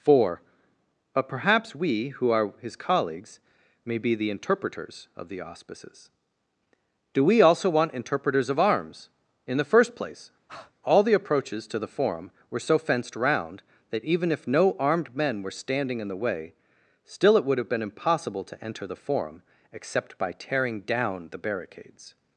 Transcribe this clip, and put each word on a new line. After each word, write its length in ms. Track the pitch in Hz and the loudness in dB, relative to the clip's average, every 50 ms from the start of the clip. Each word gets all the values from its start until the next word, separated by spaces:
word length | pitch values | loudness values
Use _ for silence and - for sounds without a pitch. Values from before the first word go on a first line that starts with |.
| _ | _
Four, 380 | 151 143 131 110 90 85 - _ _ _ _ _ _ _ _ _ _ _ _ _ _ _ | 8 8 8 6 2 0 -6 _ _ _ _ _ _ _ _ _ _ _ _ _ _ _
But 160 | 135 131 - | -4 -2 -2
perhaps 460 | 139 123 - 196 214 226 220 - - | -8 -2 2 2 2 2 2 -4 -6
we, 340 | 139 180 165 117 107 120 143 | -4 -2 0 0 0 -2 -6
who 220 | 135 - 127 120 | -4 0 2 2
are 220 | 113 110 107 101 - _ | 4 2 2 0 -4 _
his 160 | - 113 - | -12 -12 -12
colleagues, 640 | _ - - 185 175 113 85 80 85 110 - - - _ _ _ _ _ _ _ _ _ | _ -2 0 0 0 0 -2 -6 -10 -14 -18 -20 -20 _ _ _ _ _ _ _ _ _
may 140 | 117 117 113 | -6 -6 -2
be 160 | 110 120 117 | 0 0 0
the 160 | 104 107 107 | 2 0 -2
interpreters 800 | 104 98 - - 196 190 - 98 - 85 80 - - - - _ _ | -4 -4 -2 -2 -2 -2 -2 -8 -8 -8 -12 -12 -14 -20 -20 _ _
of 140 | - 92 85 | -16 -12 -12
the 120 | 98 90 | -10 -10
auspices? 680 | 85 80 85 - - - 87 - - - - - - _ _ _ _ _ _ _ _ _ _ _ _ _ _ _ _ _ _ _ _ _ _ | -10 -12 -14 -16 -16 -18 -18 -16 -18 -20 -20 -20 -20 _ _ _ _ _ _ _ _ _ _ _ _ _ _ _ _ _ _ _ _ _ _
Do 100 | 135 135 | 2 4
we 160 | 170 226 233 | 4 6 8
also 300 | 185 160 170 - - 190 | 8 6 6 4 0 0
want 240 | 160 156 160 156 131 | 2 2 0 0 -4
interpreters 560 | 127 113 - 143 135 - 147 131 135 123 120 | -10 -6 -4 -6 -2 -2 0 0 0 0 0
of 80 | 139 | 0
arms? 520 | 143 180 208 175 104 80 80 - - - _ _ _ _ _ _ _ _ | 2 2 2 2 0 -2 -8 -16 -20 -20 _ _ _ _ _ _ _ _
In 120 | - 127 | -4 -4
the 80 | 143 143 | -4 0
first 300 | - - 226 240 - - | 6 6 6 6 4 -2
place, 360 | - 95 82 - - - - _ _ _ _ - - - _ _ _ _ | -10 -10 -10 -10 -16 -20 -20 _ _ _ _ -18 -18 -18 _ _ _ _
all 180 | 127 151 196 | 4 4 6
the 120 | 202 233 214 | 6 6 2
approaches 520 | 190 190 - 151 139 120 - 104 107 - | 2 2 0 0 0 0 -2 -8 -8 -8
to 120 | - - 110 | -6 -6 -6
the 80 | 104 | -6
forum 420 | - - - 139 110 87 82 87 98 _ _ _ _ | -6 -4 -2 -2 -2 -2 -4 -10 -14 _ _ _ _
were 80 | - 120 | -8 -8
so 180 | - - 160 | 0 2 2
fenced 380 | 151 - - 139 123 117 - - | 2 2 0 -2 -2 -2 -6 -6
round, 480 | 110 120 139 151 113 85 80 90 98 _ _ _ _ _ _ | -2 0 2 2 0 -2 -6 -12 -16 _ _ _ _ _ _
that 140 | - 113 113 | -6 -6 0
even 260 | 147 170 170 175 175 | 0 0 0 2 0
if 160 | 151 - - | -2 -2 -2
no 300 | 123 127 156 185 196 180 | 0 2 4 4 2 2
armed 380 | - 135 143 160 170 147 131 117 | 2 0 0 0 0 -2 -6 -4
men 260 | 135 151 143 117 101 | -2 -2 -2 -2 -4
were 80 | 95 95 | -6 -8
standing 500 | - - - - 135 139 143 123 127 117 | -10 -10 -6 -4 -4 -2 -2 -4 -4 -6
in 80 | 107 | -6
the 80 | 101 92 | -6 -6
way, 380 | 95 113 120 98 82 80 82 _ _ _ _ _ _ _ _ _ _ _ | -4 -2 -2 -2 -4 -8 -12 _ _ _ _ _ _ _ _ _ _ _
still 320 | _ - - - 202 220 | _ -4 4 4 6 6
it 80 | 208 127 | 6 4
would 140 | 135 135 | 2 0
have 120 | 123 113 - | 0 0 -2
been 120 | 123 113 | -2 -2
impossible 640 | 110 101 - - - 165 170 156 - 117 98 98 90 | -2 -6 -8 -4 0 0 0 0 0 -6 -6 -6 -8
to 200 | - - - 107 | -8 -12 -10 -10
enter 220 | 110 110 - 104 | -10 -8 -8 -8
the 100 | 90 92 | -8 -10
forum 460 | - _ - 143 120 85 76 78 90 _ _ _ _ _ _ | -10 _ -2 -2 -2 -2 -4 -10 -16 _ _ _ _ _ _
except 480 | - 107 - - - - - - - _ | -18 -16 -16 -4 -4 -4 -4 -4 -8 _
by 120 | 196 180 | -6 -6
tearing 500 | 85 _ - - 139 135 131 123 113 104 | -6 _ -10 -4 -2 -2 -2 -2 -4 -8
down 480 | 92 - 117 120 123 107 95 92 82 80 | -4 -4 -2 0 0 -2 -4 -6 -10 -14
the 80 | - 87 | -14 -8
barricades. 760 | 85 107 104 92 80 _ - - - - _ _ - - _ _ _ _ _ | -6 -6 -6 -6 -8 _ -18 -20 -20 -20 _ _ -20 -20 _ _ _ _ _